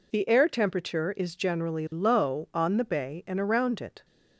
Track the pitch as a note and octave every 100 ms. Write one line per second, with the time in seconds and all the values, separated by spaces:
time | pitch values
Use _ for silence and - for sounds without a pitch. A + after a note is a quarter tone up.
0 | _ G#3+ G#3+ A#3+ D#4+ - G3+ F3+ - E3
1 | D#3+ - F3 - F#3+ E3+ E3 D#3+ D#3 D#3+
2 | G#3 A#3+ C#3 C#3 D#3+ E3 E3 G#3 A#3 D3+
3 | C3 D#3+ - F#3+ G3+ A#3 B3+ A3 A2+ -
4 | _ _ _